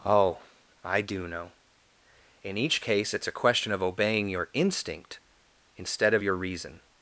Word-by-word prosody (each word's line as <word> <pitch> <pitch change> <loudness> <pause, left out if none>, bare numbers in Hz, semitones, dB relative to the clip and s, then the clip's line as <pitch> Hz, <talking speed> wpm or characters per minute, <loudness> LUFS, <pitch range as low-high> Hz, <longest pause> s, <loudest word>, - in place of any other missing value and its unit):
"Oh, 100 -4 +4 0.4
I 100 +4 +1
do 100 -3 -7
know. 85 +1 -9 0.9
In 95 - -8
each 145 +9 +2
case 105 +1 0
it's - - -3
a - - -1
question 120 -3 +3
of 100 - -1
obeying 105 +3 +1
your 95 -2 -3
instinct 180 +7 -1 0.6
instead 105 0 +2
of 105 -2 +4
your 95 -2 +1
reason." 90 -1 -7
100 Hz, 155 wpm, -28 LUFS, 90-105 Hz, 0.9 s, Oh